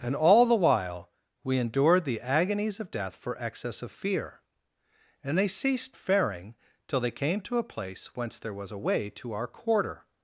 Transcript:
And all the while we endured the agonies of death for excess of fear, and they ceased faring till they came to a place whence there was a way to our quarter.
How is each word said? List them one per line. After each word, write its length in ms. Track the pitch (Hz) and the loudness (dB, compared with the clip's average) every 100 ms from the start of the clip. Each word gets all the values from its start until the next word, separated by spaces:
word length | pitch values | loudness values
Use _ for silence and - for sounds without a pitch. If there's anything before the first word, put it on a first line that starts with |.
And 140 | 120 | -2
all 320 | 135 156 226 240 | 2 6 8 6
the 80 | |
while 540 | 226 170 113 92 87 - _ _ _ | 6 6 4 0 -8 -12 _ _ _
we 160 | 131 131 | -2 0
endured 460 | 120 131 147 180 | 2 4 4 4
the 160 | 147 113 | 2 -4
agonies 580 | 123 143 185 208 214 202 | 0 0 0 -2 -4 -6
of 120 | 190 | -8
death 240 | 110 95 | -6 -6
for 220 | - - - | -6 -8 -6
excess 440 | 117 - 120 - | -6 -6 -6 -6
of 80 | 120 | -8
fear, 500 | - 196 180 90 - _ _ _ _ _ _ _ _ | -6 -4 -2 -4 -14 _ _ _ _ _ _ _ _
and 140 | 135 165 | -2 0
they 100 | 202 | 0
ceased 480 | - 269 254 - - | 0 0 0 -4 -6
faring 580 | - 196 123 90 95 - _ _ - | 0 2 2 -4 -12 -18 _ _ -4
till 140 | 135 | -2
they 120 | 120 | -2
came 280 | - 143 202 | -2 -2 -2
to 160 | - 240 | -2 -4
a 60 | |
place 500 | 233 - 95 95 - | -4 -8 -8 -10 -12
whence 240 | - 117 - | -6 -6 -6
there 160 | 113 | -8
was 180 | 101 98 | -8 -8
a 60 | 101 | -6
way 320 | 139 185 104 | -2 -2 -4
to 220 | - 120 | -8 -8
our 160 | 107 120 | -6 -6
quarter. 560 | - - 220 - 165 _ _ | -6 0 0 0 -8 _ _